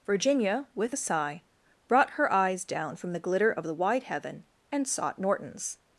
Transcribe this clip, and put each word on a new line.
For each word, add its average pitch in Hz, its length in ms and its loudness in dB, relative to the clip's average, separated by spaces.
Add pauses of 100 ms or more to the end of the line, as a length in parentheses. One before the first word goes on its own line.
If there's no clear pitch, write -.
Virginia, 233 680 2
with 233 220 -2
a 277 40 -4
sigh, 151 460 -2 (440)
brought 262 240 6
her - 200 0
eyes 190 340 2
down 160 300 -4
from 175 180 -8
the 175 80 -4
glitter 190 320 2
of 160 140 -4
the 160 100 -6
wide 202 300 0
heaven 147 420 -8 (260)
and 285 160 -2
sought - 320 -4
Norton's. - 580 -4 (220)